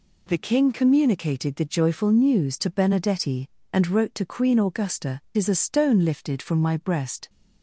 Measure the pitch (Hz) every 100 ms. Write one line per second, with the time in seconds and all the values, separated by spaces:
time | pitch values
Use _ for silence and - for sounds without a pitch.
0 | _ _ - 170 - 247 277 233 254 285
1 | 285 190 156 135 143 143 151 - 160 165
2 | 208 226 269 233 139 - 185 190 190 196
3 | 208 190 147 131 135 - - 190 175 202
4 | 220 - 190 - 254 233 196 196 196 -
5 | 135 135 _ 220 190 185 - 294 302 214
6 | 165 147 - 135 - 165 160 160 - 165
7 | 131 - - _ _ _